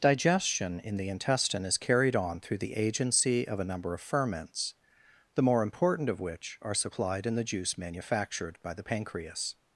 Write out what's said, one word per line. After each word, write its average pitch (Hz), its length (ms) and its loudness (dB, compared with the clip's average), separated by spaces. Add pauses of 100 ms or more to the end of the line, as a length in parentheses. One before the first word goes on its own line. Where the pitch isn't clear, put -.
Digestion 139 760 2
in 104 160 -4
the 98 140 -2
intestine 98 540 0
is 95 140 0
carried 127 380 4
on 87 240 0
through - 180 -4
the 107 160 -4
agency 120 760 2
of 101 120 -2
a 98 40 -2
number 90 300 -2
of 87 80 -6
ferments, 107 720 -2 (600)
the 139 80 4
more 123 180 6
important 156 480 0
of 98 100 -2
which 87 440 -8
are 107 100 -4
supplied 95 540 -2
in 113 80 0
the 117 80 0
juice 98 340 -4
manufactured 90 880 -4
by 85 100 -6
the 82 80 -10
pancreas. 95 760 -6 (180)